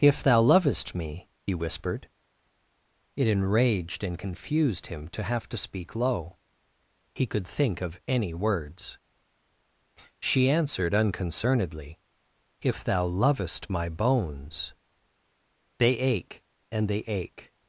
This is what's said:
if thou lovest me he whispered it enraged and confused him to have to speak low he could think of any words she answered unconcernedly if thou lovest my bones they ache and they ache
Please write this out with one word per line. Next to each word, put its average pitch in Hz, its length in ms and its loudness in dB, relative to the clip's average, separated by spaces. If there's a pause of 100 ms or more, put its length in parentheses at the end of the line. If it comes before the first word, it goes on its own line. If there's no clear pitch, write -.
if 143 220 6
thou 120 180 6
lovest 147 540 4
me 80 340 -6 (160)
he 98 80 0
whispered 87 560 -2 (1040)
it 127 120 2
enraged 101 760 2
and 90 160 -4
confused 117 680 -2
him 78 240 -8
to - 140 -4
have 113 260 -4
to 113 80 -4
speak - 360 -6
low 107 440 -2 (760)
he 131 120 0
could 101 200 -2
think 120 360 -2
of 87 260 -6
any 110 260 0
words 85 640 -4 (1200)
she 131 260 2
answered 139 460 0
unconcernedly 92 1040 0 (640)
if - 200 -2
thou 95 220 0
lovest 98 640 0
my 87 220 -2
bones 80 800 -2 (1040)
they 120 200 4
ache 123 440 -2 (300)
and 107 160 0
they 104 120 0
ache - 520 -6 (160)